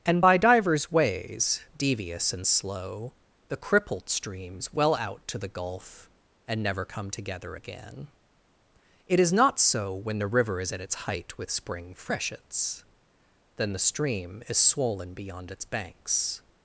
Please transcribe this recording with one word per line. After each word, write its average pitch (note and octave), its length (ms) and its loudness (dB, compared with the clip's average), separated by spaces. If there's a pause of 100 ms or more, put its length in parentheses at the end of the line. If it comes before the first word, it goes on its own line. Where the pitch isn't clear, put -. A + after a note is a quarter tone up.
And F3 180 6
by F#3 160 10
divers F#3 540 6
ways, G#2+ 720 2 (140)
devious G#2+ 560 0
and F#2 140 -4
slow, G2 680 -2 (340)
the - 80 -4
crippled - 520 0
streams F#2 640 -6
well D3+ 220 4
out G#2+ 320 -6
to A#2 120 -6
the G2 100 -6
Gulf - 600 -10 (380)
and A2 160 -2
never F#2+ 220 0
come G2 260 -8
together F2+ 460 -8
again. B2 540 -12 (1000)
It F3+ 140 4
is F3 120 6
not C4 260 6
so G2 360 2
when G#2+ 240 -4
the G#2 100 0
river G#2+ 320 2
is F#2 120 -4
at F#2 100 -6
its - 140 -6 (100)
height F2+ 320 -6
with - 120 -8
spring F2 440 -6
freshets. - 920 -6 (720)
Then G#2+ 160 -2
the F#2+ 60 -4
stream A2 680 -2
is A#2 100 0
swollen G2 560 0
beyond F#2 360 -10
its - 140 -10
banks. - 760 -4 (240)